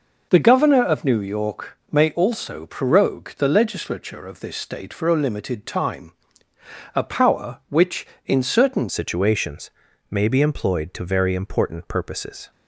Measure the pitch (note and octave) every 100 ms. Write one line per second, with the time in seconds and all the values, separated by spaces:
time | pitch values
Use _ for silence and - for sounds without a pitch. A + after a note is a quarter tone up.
0 | _ _ _ F3 F3 B3+ D4 C4+ A3 D3
1 | C#3 A2+ G2 G#2 G#2+ - - _ _ C#3+
2 | D#3 D#3+ G3 A3+ - D#2 E2 - B2+ E3+
3 | D#3 E2+ - - C#3 F3 A#3 - - G#2+
4 | - - F#2 F#2 G2 - - - F#2 -
5 | D#3+ D#3+ C#3 G#2 - A2+ - F#3 C#3+ D2+
6 | D#2+ _ _ _ _ _ - - - -
7 | - - B3 - A2+ B2 _ D3 F3 -
8 | - - - C3+ B2+ - C4+ G#3 A2 -
9 | E2+ F2 G2+ G#2+ - C#2 - _ _ _
10 | _ G#2 G#2+ C3 D3+ D3 G2+ F2 E2 -
11 | F#2 F#2+ F#2 F#2 G2 - G#2+ E2+ - F#2
12 | - D#2+ - - - _